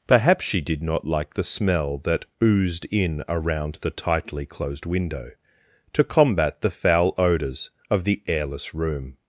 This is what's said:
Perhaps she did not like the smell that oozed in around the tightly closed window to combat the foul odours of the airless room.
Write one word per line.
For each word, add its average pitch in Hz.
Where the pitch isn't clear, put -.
Perhaps 131
she -
did 76
not 80
like 78
the 92
smell 80
that 82
oozed 98
in 85
around 78
the 80
tightly 78
closed 73
window 82
to 151
combat 95
the 101
foul 87
odours 80
of 98
the 101
airless 73
room. 73